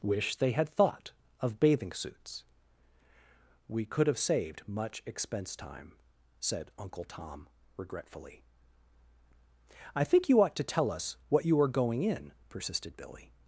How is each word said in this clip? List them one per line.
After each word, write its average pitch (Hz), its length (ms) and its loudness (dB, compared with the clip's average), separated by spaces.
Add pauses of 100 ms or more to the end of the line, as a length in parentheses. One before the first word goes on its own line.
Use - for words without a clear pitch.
"Wish 101 340 0
they 131 160 0
had 147 180 0
thought - 420 2 (280)
of 113 200 -4
bathing 147 320 4
suits - 520 -12 (1300)
we 113 140 -2
could 151 200 0
have 147 140 0
saved 90 480 -2
much 110 380 -6
expense - 500 -8
time," 76 380 -14 (480)
said - 360 -6
Uncle 95 280 -10
Tom, 76 420 -14 (300)
regretfully. - 680 -12 (1500)
"I 143 80 2
think 359 240 4
you 240 140 8
ought 180 160 4
to 147 60 -2
tell 131 280 2
us - 240 -8 (140)
what 147 160 6
you 160 160 6
are 143 60 6
going 123 340 0
in!" 156 320 -4 (160)
persisted - 480 -8
Billy. 64 340 -16 (160)